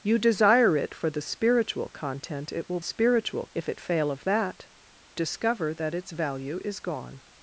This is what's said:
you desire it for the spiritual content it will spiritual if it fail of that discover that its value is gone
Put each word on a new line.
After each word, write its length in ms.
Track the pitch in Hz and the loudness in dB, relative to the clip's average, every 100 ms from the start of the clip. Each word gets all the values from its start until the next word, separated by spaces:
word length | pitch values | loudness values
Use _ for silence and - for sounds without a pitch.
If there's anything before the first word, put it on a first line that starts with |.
you 140 | 202 226 | 2 4
desire 580 | 233 196 208 240 226 | 4 6 6 8 6
it 200 | 151 160 | 4 0
for 140 | - 160 | -2 -2
the 120 | 147 | -2
spiritual 680 | - - 226 247 220 - - | -6 0 4 4 2 -2 -6
content 600 | - 143 135 - 143 147 | -6 -6 -6 -6 -8 -4
it 180 | 170 - | -6 -4
will 100 | 180 | -4
spiritual 680 | - - 233 247 - 123 - | -4 0 2 4 0 -6 -4
if 140 | - 156 | -4 -4
it 120 | - | -6
fail 300 | - 165 147 | -2 0 0
of 140 | 135 | -2
that 440 | 185 214 185 - - - - - - | 0 0 0 -6 -20 -20 -20 -20 -14
discover 600 | - 165 - 226 226 156 | -6 -4 -2 -2 0 -2
that 200 | 160 156 | -2 -4
its 160 | 170 - | -4 -6
value 480 | 160 151 135 135 175 | -4 -2 -2 -6 -6
is 140 | 208 196 | -6 -6
gone 420 | - 139 123 131 - - | -6 -6 -8 -14 -20 -20